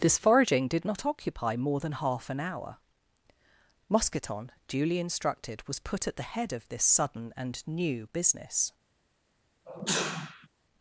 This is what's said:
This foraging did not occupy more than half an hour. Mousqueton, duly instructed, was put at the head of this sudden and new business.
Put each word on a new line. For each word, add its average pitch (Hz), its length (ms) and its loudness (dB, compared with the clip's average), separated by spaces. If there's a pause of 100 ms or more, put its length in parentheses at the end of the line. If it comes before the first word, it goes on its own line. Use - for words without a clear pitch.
This - 160 6
foraging 220 500 6
did 165 160 0
not 202 220 -4
occupy 135 500 -2
more 143 240 0
than 151 120 -2
half 131 400 -2
an 135 80 -4
hour. 135 380 -8 (1080)
Mousqueton, 131 640 0 (180)
duly 165 320 0
instructed, 151 680 -4
was - 120 -6
put - 280 -4
at - 80 -4
the - 80 -6
head 233 280 -6
of 117 180 -8
this 120 140 -2
sudden 117 540 4
and 127 300 -6
new 156 440 -2
business. - 640 0 (2000)